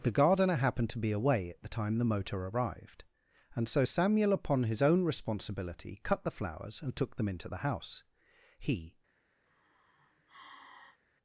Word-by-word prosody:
The 120 - +1
gardener 185 - +4
happened 125 -4 0
to 120 - -5
be 110 -1 -1
away 105 -4 +1
at - - -22
the - - -13
time 110 0 -3
the 120 - +1
motor 100 -3 -2
arrived, 120 +4 -5 0.5
and 115 -1 -2
so 130 +4 +6
Samuel 200 +10 +4
upon 140 -9 +1
his 110 +1 +1
own 170 +6 +5
responsibility 100 - -1
cut - - -1
the - - -3
flowers 105 +9 -5
and 130 -3 -6
took 135 - -2
them 110 - -2
into 90 -4 -7
the - - -9
house. - - -2 0.6
He 80 0 -5
115 Hz, 155 wpm, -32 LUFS, 105-140 Hz, 0.6 s, so